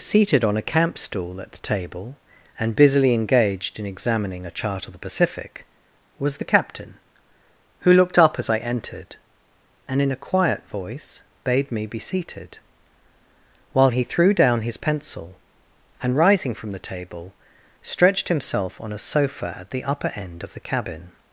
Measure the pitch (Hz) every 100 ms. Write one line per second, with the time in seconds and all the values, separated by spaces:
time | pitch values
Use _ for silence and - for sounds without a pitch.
0 | - 214 202 135 110 104 - 160 165 -
1 | - 104 87 92 - - - 101 90 85
2 | 110 143 _ _ _ - 113 107 143 139
3 | 135 117 110 127 104 95 - - 104 92
4 | 120 113 101 90 90 - 107 95 - 92
5 | 95 - 180 - - - - _ _ _
6 | _ _ 139 139 - 202 - - 92 -
7 | _ _ _ _ _ _ _ _ 180 180
8 | 180 - 160 - 120 110 117 123 - 90
9 | 95 - _ _ _ _ _ _ - 135
10 | 139 131 - 185 170 104 - 104 92 135
11 | - - _ _ 123 127 139 110 107 113
12 | - 185 165 - 87 - _ _ _ _
13 | _ _ _ _ _ _ _ 131 135 120
14 | 120 - 180 202 131 120 113 - - 151
15 | - - 87 90 _ _ _ _ _ _
16 | 123 131 175 202 131 107 110 98 - 92
17 | 90 87 90 _ _ _ _ _ - -
18 | 180 190 - 156 - 110 92 - 110 104
19 | - 151 143 - 90 92 92 127 127 143
20 | 170 - 92 85 98 - - 131 101 80
21 | 87 _ _